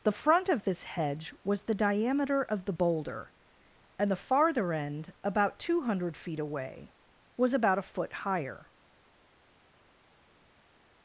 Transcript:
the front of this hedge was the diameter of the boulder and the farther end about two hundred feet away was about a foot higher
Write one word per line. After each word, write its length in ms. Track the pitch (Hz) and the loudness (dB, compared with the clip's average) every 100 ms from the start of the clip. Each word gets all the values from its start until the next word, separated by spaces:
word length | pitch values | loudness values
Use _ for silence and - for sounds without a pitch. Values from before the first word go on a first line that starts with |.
the 80 | 214 | 0
front 380 | - 302 339 370 | 2 4 4 4
of 140 | 262 | 2
this 200 | 202 175 | 0 -2
hedge 500 | - - 147 151 160 - | -6 -2 -2 -2 -8 -8
was 200 | 196 202 | -2 -2
the 120 | - | -2
diameter 680 | 202 208 202 233 277 277 277 | 0 2 2 0 0 2 0
of 240 | - 208 | 0 -2
the 80 | 185 | -4
boulder 600 | 170 175 160 143 113 - _ _ _ _ _ _ - | 0 2 2 -4 -8 -12 _ _ _ _ _ _ -2
and 120 | 208 | 0
the 60 | 185 | 0
farther 560 | - 262 320 269 180 | 2 4 4 2 0
end 400 | 156 147 147 165 - 202 | -2 -2 -6 -10 -4 -2
about 340 | 190 202 - | 2 0 0
two 220 | - 339 | -2 0
hundred 340 | 247 190 175 156 | 0 -2 -2 -6
feet 240 | - 151 | -8 -6
away 520 | 151 143 131 - 143 _ _ _ _ - | -4 -4 -6 -10 -18 _ _ _ _ 0
was 180 | 247 | 2
about 240 | 254 214 190 | 4 4 2
a 40 | |
foot 320 | - - 165 | -2 -6 -4
higher 560 | - 196 185 131 101 - _ _ _ _ _ _ _ _ _ _ _ _ _ _ _ _ _ _ _ _ _ _ _ | -4 -2 -2 -4 -10 -16 _ _ _ _ _ _ _ _ _ _ _ _ _ _ _ _ _ _ _ _ _ _ _